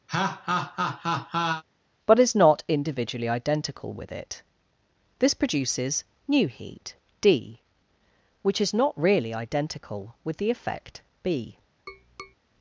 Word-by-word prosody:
but 220 +3 +8
is 250 -2 +6
not 160 -6 +7
individually 130 -7 -2
identical 150 +6 -2
with - - -13
it), - - -10 0.8
this 265 +2 +5
produces 135 - 0 0.2
new 275 - +4
heat, 115 - -14 0.3
D. - - +3 0.8
(which 195 +2 +1
is 205 -1 +1
not 265 +6 +3
really 155 - +2
identical 115 -4 -6
with 160 -1 -5
the 205 +3 -1
effect 240 - -6 0.2
B. 125 - -4
150 Hz, 100 wpm, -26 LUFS, 120-205 Hz, 0.8 s, but